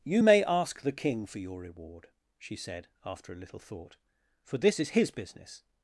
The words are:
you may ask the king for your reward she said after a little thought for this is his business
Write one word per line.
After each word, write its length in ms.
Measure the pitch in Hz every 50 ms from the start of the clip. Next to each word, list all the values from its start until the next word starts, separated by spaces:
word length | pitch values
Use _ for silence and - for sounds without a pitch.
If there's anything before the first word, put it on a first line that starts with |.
| _
you 200 | - 180 233
may 220 | 226 214 208 208 -
ask 380 | - 175 175 170 - - -
the 100 | - 139
king 340 | 139 - - 151 123 110 104
for 140 | - - 107
your 200 | 92 92 92 90
reward 480 | 90 90 85 87 82 80 85 85 - _ _ _ _ _ _
she 180 | _ - - 110
said 320 | - - - 90 87 87 _ _ _ _
after 280 | 95 95 - - -
a 40 | 90
little 240 | 87 92 - - 107
thought 380 | - - 110 85 82 - - _ _ _ _ _ _ _ _ _ _
for 140 | - -
this 220 | 131 151 208 208 -
is 100 | 156 -
his 200 | - 226 214 139
business 540 | - - 98 - - - - - - - _ _ _ _